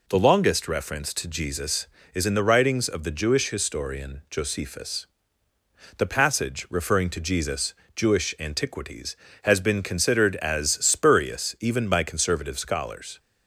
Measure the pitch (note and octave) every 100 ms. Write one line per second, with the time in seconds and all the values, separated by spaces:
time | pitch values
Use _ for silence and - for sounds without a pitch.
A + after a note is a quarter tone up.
0 | _ F#2+ A#2+ G3+ C#3 D#2+ - D2+ - D2
1 | D2 - E2 D#2 D2 C#2+ C#2+ - - _
2 | - F2+ F#2+ G2+ G#2 A#2 C3 B2+ - F2
3 | D#2 D#2 A2 C3 - G#2+ - D2+ C#2 C2+
4 | C#2 C#2 _ - C#2+ - D2 - - -
5 | - _ _ _ _ _ _ _ - -
6 | G2 C3+ C#3 - C2+ C#2 - F2 - G2+
7 | F2+ E2 D#2+ F2+ D2 C#2+ - _ _ -
8 | A2 G2 - - D#2 C#2+ - - D2 A#1
9 | B1+ - - - - G2+ G2 G#2 F#2+ F2
10 | - A#2 G#2 F#2 D#2 D#2 D2 - - -
11 | D#3 G#2+ C2+ - - - A#2 A#2+ A2 F2
12 | E2 D#2+ - E2 C#2+ B1+ - E2+ B1+ G#1
13 | - - _ _